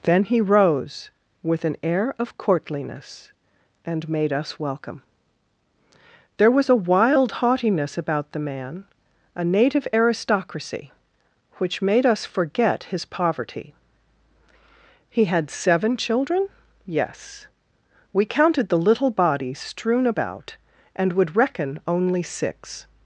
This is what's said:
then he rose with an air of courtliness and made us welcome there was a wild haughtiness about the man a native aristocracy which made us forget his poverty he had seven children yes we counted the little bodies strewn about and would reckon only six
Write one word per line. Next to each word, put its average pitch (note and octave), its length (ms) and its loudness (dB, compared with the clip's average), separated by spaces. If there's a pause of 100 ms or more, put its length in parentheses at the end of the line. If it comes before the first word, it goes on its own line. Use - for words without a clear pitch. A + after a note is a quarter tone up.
then F3+ 200 4
he A3+ 180 0
rose F#3 720 2 (320)
with E3 220 -2
an D#3 180 -2
air F#3 340 -2
of - 200 -8
courtliness C#3+ 920 -4 (560)
and D#3+ 240 -4
made D#3 240 0
us D3 260 -6
welcome C3+ 440 -8 (1300)
there A3 140 6
was C4+ 180 2
a B3+ 60 8
wild A3 580 4
haughtiness A3 640 0
about D#3 340 -4
the D#3 80 -6
man C#3+ 460 -8 (500)
a F3 100 -4
native A#3 480 2
aristocracy A3 1000 -2 (680)
which - 240 -4
made G#3 240 2
us A3+ 200 2
forget F3 600 0
his - 200 -8
poverty - 680 -4 (1300)
he A3+ 160 2
had E3 260 -2
seven G3 460 0
children C#4 500 -2 (400)
yes - 600 -6 (640)
we G3+ 140 2
counted D4 440 2
the E3+ 100 4
little A3+ 320 2
bodies C#3+ 480 0
strewn A#3+ 480 -2
about G2 480 -4 (400)
and F#3 180 0
would F3 220 0
reckon D#3+ 520 0
only F3+ 360 0
six - 640 -8 (180)